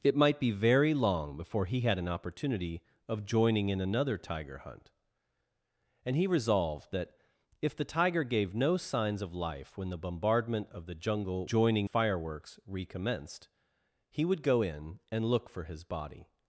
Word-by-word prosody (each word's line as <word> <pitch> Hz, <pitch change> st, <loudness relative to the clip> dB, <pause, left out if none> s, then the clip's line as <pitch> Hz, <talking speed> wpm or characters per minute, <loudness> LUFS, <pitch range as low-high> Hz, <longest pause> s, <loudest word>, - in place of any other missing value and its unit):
It 140 Hz, -, +5 dB
might 145 Hz, 0 st, +6 dB
be 125 Hz, -3 st, +2 dB
very 125 Hz, +9 st, +5 dB
long 90 Hz, -, +1 dB
before 95 Hz, +4 st, -2 dB
he 125 Hz, +7 st, -1 dB
had 115 Hz, -6 st, +2 dB
an 90 Hz, -, -4 dB
opportunity 90 Hz, -, -4 dB, 0.2 s
of 110 Hz, -2 st, -4 dB
joining 110 Hz, -1 st, +3 dB
in 95 Hz, -1 st, 0 dB
another 110 Hz, +6 st, 0 dB
tiger 75 Hz, -6 st, -8 dB
hunt; -, -, -16 dB, 1.1 s
and 125 Hz, +1 st, -1 dB
he 175 Hz, +5 st, +4 dB
resolved 105 Hz, -, +1 dB
that, -, -, -5 dB, 0.4 s
if 150 Hz, -, -1 dB
the 150 Hz, -, -2 dB
tiger 170 Hz, +1 st, +2 dB
gave 110 Hz, -7 st, 0 dB
no 145 Hz, +10 st, +3 dB
signs 110 Hz, -, -2 dB
of 90 Hz, -4 st, -7 dB
life 80 Hz, -6 st, -7 dB
when 95 Hz, -2 st, -5 dB
the 90 Hz, -2 st, -7 dB
bombardment 105 Hz, +5 st, 0 dB
of 85 Hz, -, -13 dB
the 90 Hz, -, -8 dB
jungle 95 Hz, 0 st, -3 dB
joining 110 Hz, -2 st, +3 dB
fireworks 95 Hz, -8 st, -1 dB
recommenced, 95 Hz, -2 st, -6 dB, 0.6 s
he 150 Hz, -, -1 dB
would 185 Hz, 0 st, +1 dB
go 130 Hz, -5 st, +4 dB
in 80 Hz, -1 st, -6 dB
and 110 Hz, +1 st, 0 dB
look 120 Hz, -2 st, +1 dB
for 90 Hz, -, -9 dB
his 80 Hz, 0 st, -11 dB
body. 85 Hz, -, -9 dB
105 Hz, 165 wpm, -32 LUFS, 90-120 Hz, 1.1 s, might